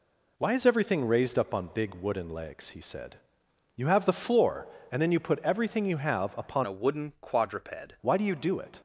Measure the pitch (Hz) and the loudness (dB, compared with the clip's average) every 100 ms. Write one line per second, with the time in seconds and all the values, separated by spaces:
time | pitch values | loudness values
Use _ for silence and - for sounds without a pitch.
0 | _ _ _ _ 143 254 247 226 196 175 | _ _ _ _ 0 4 6 4 2 2
1 | 117 117 127 127 117 101 87 110 107 92 | 4 4 4 2 0 -2 -4 -4 -4 -4
2 | 98 98 85 82 78 71 - 85 - 73 | -4 -4 -6 -8 -8 -10 -14 -12 -12 -10
3 | 62 - _ _ _ _ _ - 135 196 | -12 -18 _ _ _ _ _ -6 0 2
4 | 196 180 - 240 123 69 - - - 123 | 2 -2 2 4 4 2 -12 -16 -8 0
5 | 165 170 - 151 151 190 226 220 202 160 | 2 2 2 0 2 0 -2 -2 -2 -2
6 | 147 107 101 - - 135 117 95 120 151 | -2 -2 -2 -6 -4 -2 -2 0 0 0
7 | 147 _ - 120 107 101 - - - - | -10 _ -2 0 0 -4 -10 -14 -14 -6
8 | - 185 208 156 160 185 - - | 0 0 0 -2 -2 -4 -6 -16